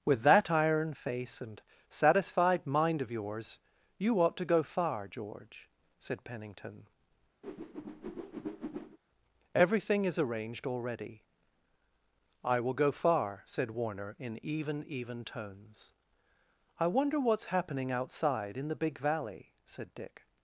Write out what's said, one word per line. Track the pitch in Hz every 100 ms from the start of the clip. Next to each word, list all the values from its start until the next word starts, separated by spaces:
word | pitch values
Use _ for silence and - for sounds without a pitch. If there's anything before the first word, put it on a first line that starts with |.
"With | - 127
that | 127 185 -
iron | 160 160 156 160
face | 139 139 123 123 -
and | 113 107 _ _ _
satisfied | - 151 185 180 - 180 180 139
mind | 143 165 160
of | 113
yours | 113 101 110 110 - _ _ _ _
you | 202 214
ought | 170 -
to | 170
go | 170
far, | 151 - 170 113 101
George," | - 104 110 110 - - _ _ _
said | - 120
Pennington. | - 120 107 98 110 104 104 _ _ _ _ _ - - - - - - - - - - - - - - - - _ _ _ _ _
"Everything | - 180 214 - 202
is | 190 170
arranged | 131 113 110 120 139
already. | 123 120 113 107 107 _ _ _ _ _ _ _ _ _ _ _ _
I | 147 123
will | 120
go | 127 147
far," | - 170 160 104 101
said | - - 123
Warner | 113 117 98 101 -
in | 123 110
even | - 156 147 151 -
even | 135 117 120
tones. | 117 127 104 98 107 107 - _ _ _ _ _ _ _ _ -
"I | 170
wonder | 214 285 302
what's | 247 214 -
happening | 180 - 135 131
outside | 127 127 - 156 120 101 113
in | 147
the | 151
big | 160 127
valley," | 143 160 117 90 - _
said | - - 104
Dick. | - 104 - _ _